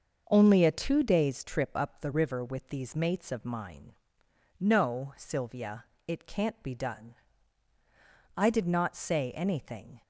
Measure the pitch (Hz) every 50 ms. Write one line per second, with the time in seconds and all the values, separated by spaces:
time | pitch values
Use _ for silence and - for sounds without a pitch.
0 | _ _ _ _ _ - 202 208 208 208 202 185 170 160 151 - - - 277 294
1 | 277 220 185 165 151 139 131 - - - - 165 139 - - - 143 - _ _
2 | - 147 131 156 160 135 135 123 123 120 135 131 _ _ - 135 131 117 - 156
3 | 165 170 185 180 - - 131 113 - 123 120 113 104 92 80 69 - - - _
4 | _ _ _ _ _ _ _ _ _ _ _ _ 180 208 226 208 156 123 120 127
5 | 139 139 - - - - - 139 123 113 - 123 117 104 104 113 - _ _ _
6 | _ - 170 - - - - - 208 226 - _ - 135 123 117 131 123 110 -
7 | 110 117 117 _ _ _ _ _ _ _ _ _ _ _ _ _ _ _ _ _
8 | _ - _ _ _ _ _ 180 196 233 220 226 185 175 175 175 175 - - -
9 | - - 180 151 135 123 - - 175 202 180 135 - - 117 104 98 101 123 113
10 | _